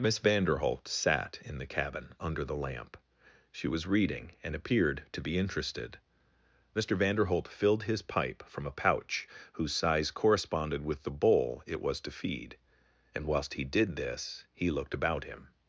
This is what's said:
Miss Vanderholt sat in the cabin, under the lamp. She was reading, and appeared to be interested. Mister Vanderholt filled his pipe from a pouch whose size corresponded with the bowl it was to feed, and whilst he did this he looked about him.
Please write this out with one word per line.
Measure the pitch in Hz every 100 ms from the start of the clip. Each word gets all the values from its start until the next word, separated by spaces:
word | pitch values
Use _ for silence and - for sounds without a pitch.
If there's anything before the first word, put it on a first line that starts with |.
Miss | 110 107
Vanderholt | 107 104 87 73 73 64 -
sat | - 87 73 - -
in | - 71
the | 69
cabin, | - 71 80 - -
under | 85 76
the | 67
lamp. | 73 69 62 - - _ _ - - _
She | - -
was | 82
reading, | 87 101 85 60 60 -
and | 82
appeared | 76 - 120 80 71 -
to | -
be | 71 85
interested. | 95 - - - 58 - _ _ _ _ _ _ _
Mister | 107 - 95
Vanderholt | 98 104 98 87 -
filled | - 104 107
his | 104 110
pipe | - - 65 - -
from | -
a | 71 -
pouch | 95 73 - - - - -
whose | - 78
size | - 85 78 76
corresponded | - 110 104 - 80 78 73
with | 73 73
the | 76
bowl | 71 110 90 62 65 -
it | 80
was | 69 -
to | 76
feed, | - - 67 62 - _ _ _ _ _
and | - 76
whilst | 73 69
he | -
did | 69 101 107
this | 76 64 60 - - -
he | _ 90
looked | 73 73
about | 71 82 82 -
him. | - - _